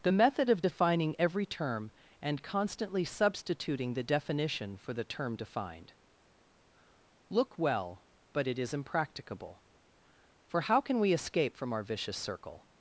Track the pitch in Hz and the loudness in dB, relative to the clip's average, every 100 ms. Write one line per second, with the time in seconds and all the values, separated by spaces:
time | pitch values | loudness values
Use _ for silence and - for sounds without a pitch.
0 | 180 190 240 294 247 202 180 - 175 170 | 4 6 6 4 4 4 2 2 4 4
1 | 156 - 170 185 196 - 147 110 107 - | 2 2 0 0 -4 -4 -2 -2 -4 -12
2 | - - 147 147 - 196 208 - 202 190 | -20 -8 -4 -4 -2 -2 -2 -4 -4 -2
3 | 170 - 208 196 - 170 - 135 123 123 | -2 2 2 2 -4 -4 -2 -2 -2 -2
4 | 123 147 - 147 151 - 101 98 - 120 | 0 0 0 -2 -2 -4 -6 -8 -6 -6
5 | 110 - 131 113 110 - 95 82 85 - | -6 -6 -6 -4 -4 -6 -6 -10 -18 -20
6 | _ _ _ _ _ _ _ _ _ _ | _ _ _ _ _ _ _ _ _ _
7 | _ _ _ 190 262 - 156 113 90 90 | _ _ _ 0 0 0 0 2 -2 -10
8 | _ _ _ 147 131 123 123 143 135 165 | _ _ _ -2 -2 -2 -2 -4 -2 -2
9 | 151 - - 98 85 - _ _ _ _ | -2 -6 -12 -12 -12 -16 _ _ _ _
10 | _ _ _ _ _ 175 156 240 - 247 | _ _ _ _ _ -4 2 2 4 2
11 | 202 170 - 175 135 - 127 110 104 107 | 4 2 2 0 0 -2 -4 -4 -2 -4
12 | - 95 - 92 - 78 _ _ | -4 -6 -6 -8 -10 -16 _ _